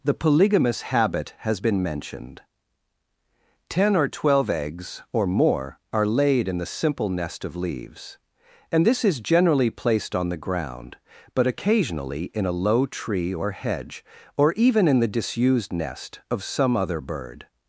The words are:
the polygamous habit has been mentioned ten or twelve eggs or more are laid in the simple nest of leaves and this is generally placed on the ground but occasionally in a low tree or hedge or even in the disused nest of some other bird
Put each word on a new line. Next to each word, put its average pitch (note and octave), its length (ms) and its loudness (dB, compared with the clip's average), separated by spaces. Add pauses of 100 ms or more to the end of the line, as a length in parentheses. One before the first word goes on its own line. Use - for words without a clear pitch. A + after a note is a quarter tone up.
the C#3 120 0
polygamous D#3+ 640 2
habit F#2 580 -2
has G#2+ 200 -2
been G2 260 0
mentioned C#2 580 -6 (1300)
ten G3+ 300 2
or C#3+ 100 2
twelve C#3 420 2
eggs E2 640 -6
or G#2+ 160 2
more F#2 500 0 (140)
are G#2+ 140 2
laid B2+ 420 2
in F2+ 100 -2
the E2+ 80 -2
simple C#3+ 440 -2
nest F2 340 -4
of E2 140 -8
leaves C#2 600 -8 (540)
and E3 140 4
this B3 180 2
is E3 160 2
generally D#3 500 4
placed A2 460 -2
on F2+ 140 0
the F2 80 -4
ground C#2 580 -6 (380)
but B2+ 140 2
occasionally F2 840 -2
in G2+ 120 0
a F2 100 0
low A2 300 2
tree F#2+ 480 -4
or F#2 180 -4
hedge E2 540 -6 (320)
or D3 160 4
even A3 340 4
in B2+ 140 6
the A#2 60 4
disused A#2 680 0
nest D2 480 -6 (100)
of G#2+ 140 -4
some B2+ 320 0
other E2+ 240 -2
bird C2 460 -10 (220)